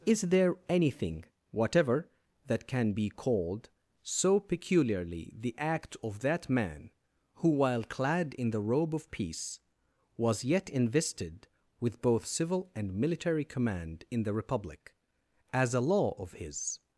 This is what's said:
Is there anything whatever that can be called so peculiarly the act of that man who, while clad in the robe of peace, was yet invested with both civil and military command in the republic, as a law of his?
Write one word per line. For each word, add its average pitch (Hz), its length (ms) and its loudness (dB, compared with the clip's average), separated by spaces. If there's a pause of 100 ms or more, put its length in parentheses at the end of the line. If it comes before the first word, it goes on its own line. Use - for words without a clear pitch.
Is 220 180 4
there 180 340 4 (120)
anything 131 580 2 (260)
whatever 123 580 2 (380)
that 113 200 -2
can 117 260 0
be 104 180 0
called 101 600 -2 (320)
so - 380 2
peculiarly 110 1000 0
the 117 220 -6
act 156 460 -4
of 107 160 -6
that 156 280 -2
man 85 420 -2 (440)
who, 165 140 0
while 131 340 2
clad 147 520 -2
in 120 160 0
the 107 100 -2
robe 147 340 2
of - 160 -6
peace, - 480 -6 (580)
was 113 280 0
yet 170 240 0
invested 120 800 -2 (320)
with 120 200 -2
both 117 260 2
civil 185 500 -4
and 98 180 -4
military 156 500 0
command 90 640 -4
in 117 140 -2
the 104 100 -2
republic, 107 640 -6 (580)
as 127 220 2
a 123 60 4
law 156 360 2
of 92 180 -10
his? - 440 -8 (180)